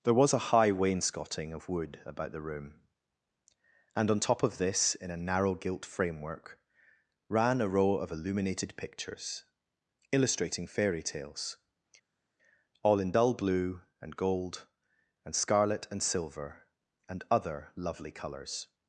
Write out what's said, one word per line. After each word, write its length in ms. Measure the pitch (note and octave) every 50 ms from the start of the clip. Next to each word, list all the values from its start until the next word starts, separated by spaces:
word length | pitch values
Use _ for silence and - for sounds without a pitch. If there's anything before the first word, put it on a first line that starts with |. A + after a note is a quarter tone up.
| _
There 100 | A#2+ A#2
was 180 | A#2+ C#3 C#3+ -
a 160 | A#2+ - -
high 220 | - A2+ A2 G#2+
wainscoting 800 | G2 F#2 F#2+ F#2+ F#2+ F2+ - - - E2 D2+ - - - D#2+ D#2 D#2+
of 160 | D2+ - -
wood 300 | F2+ E2+ D#2+ D2 C#2+ - -
about 240 | - D2+ D#2 D#2+ -
the 100 | - D#2+
room, 380 | D2+ D#2 D2+ D2 D2 D2 D2 _ _ _ _ _ _ _ _ _ _ _ _ _ _ _ _ _ _ _ _ _ _ _ _
and 140 | A2 A2 G#2
on 100 | G#2+ G#2
top 220 | - - A#2+ -
of 160 | - A#2 -
this, 380 | - F#2 F#2 G2 - - - -
in 160 | - - F2+
a 160 | F2 E2+ F2
narrow 260 | F2+ F2+ F#2 G2 G2 F#2
gilt 320 | F2 - F#2 F#2 - -
framework, 720 | - - - F#2+ F2 D#2+ D2+ D2+ D#2 D#2+ - _ - - _ _ _ _ _ _ _ _ _ _ _ _ _ _ _
ran 320 | G2+ A2 A2+ B2 C3 B2+
a 60 | A2
row 300 | G2 F#2 G2 F#2+ G2 G2+
of 140 | C#2+ F2 E2+
illuminated 680 | E2 D#2+ D#2+ F#2 G2 G2+ G2 F#2+ F#2 - - F#2 - -
pictures, 680 | - - - - - - - - - - - - - _ _ _ _ _ _ _ _ _ _ _ _ _
illustrating 560 | - C3+ C3 A#2 - - F2+ E2 - - F2
fairy 360 | F2 - - G#2 G2+ F2 D#2+
tales, 560 | D#2 - - D#2 C#2 D2 D#2 - - - - _ _ _ _ _ _ _ _ - _ _ _ _ _ _ _ _ _ _ _ _ _ _ _ _
all 180 | - G#2 G#2 G2+
in 120 | F#2+ F#2
dull 240 | F2 A2+ A#2+ B2+ A#2
blue 480 | G2 G2 F#2+ F#2 F#2 F2+ F2+ F#2 F2 _ _ _ _
and 160 | - D#2+ D#2
gold 500 | - F#2+ F#2+ F#2+ F#2 F#2 F2+ F2 - - _ _ _ _ _ _ _ _ _ _ _ _
and 120 | E2 D#2+
scarlet 500 | - - - G#2+ G#2 G#2 G#2 G#2+ G#2+ - -
and 140 | G#2 G2+
silver 640 | - - - F#2 E2 D2+ D2 D2+ C#2+ D2 - - _ _ _ _ _ _ _ _ _ -
and 140 | F#2 F2+ - _
other 400 | A#2 A2 - F2+ D2+ D2 D#2 - _
lovely 340 | F#2 F2 E2+ D#2+ - D#2 D#2
colors. 560 | - - - D#2 C#2 C#2 C#2 - - - - _ _ _ _